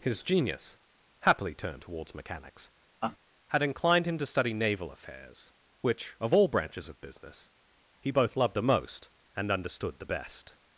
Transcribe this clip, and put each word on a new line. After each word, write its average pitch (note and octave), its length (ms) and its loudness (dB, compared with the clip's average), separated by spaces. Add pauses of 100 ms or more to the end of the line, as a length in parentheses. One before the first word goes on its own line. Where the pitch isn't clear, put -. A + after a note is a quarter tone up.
His A#2 220 0
genius, C3 540 2 (420)
happily G2 340 2
turned E2 300 -6
towards D#2+ 320 -8
mechanics, D#2 560 -12 (800)
had D3 140 2
inclined E3+ 440 4
him E3 120 -2
to C#3+ 80 -2
study A#2+ 280 0
naval G#2 380 0
affairs, C2 600 -16 (280)
which, - 400 -2
of A#2 120 0
all G3 140 8
branches F2+ 420 -2
of D2+ 120 -14
business, - 500 -14 (500)
he C#3 120 -2
both B2 240 2
loved B2 180 2
the G#2 80 0
most A2 480 0 (260)
and G2+ 140 -4
understood F2+ 480 -2
the - 80 -14
best. - 540 -8 (200)